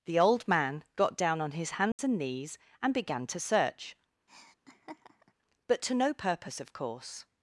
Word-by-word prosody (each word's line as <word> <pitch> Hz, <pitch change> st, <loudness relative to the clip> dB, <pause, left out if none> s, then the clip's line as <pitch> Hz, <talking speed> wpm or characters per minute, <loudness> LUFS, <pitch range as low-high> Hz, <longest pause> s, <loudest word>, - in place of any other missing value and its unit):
The 170 Hz, 0 st, +2 dB
old 225 Hz, +7 st, +6 dB
man 155 Hz, -5 st, +2 dB
got 200 Hz, -, +3 dB
down 165 Hz, -3 st, +1 dB
on 155 Hz, -1 st, -3 dB
his 165 Hz, +2 st, -5 dB
hands 205 Hz, +7 st, 0 dB
and 255 Hz, -5 st, +2 dB
knees 135 Hz, 0 st, -6 dB, 0.2 s
and 260 Hz, +1 st, +2 dB
began 125 Hz, -, -3 dB
to 175 Hz, -, -5 dB
search, 215 Hz, +4 st, +1 dB, 1.7 s
but -, -, +3 dB
to 255 Hz, -, 0 dB
no 265 Hz, +4 st, +3 dB
purpose, 180 Hz, -, -4 dB
of -, -, -13 dB
course. -, -, -8 dB
180 Hz, 160 wpm, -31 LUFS, 155-235 Hz, 1.7 s, old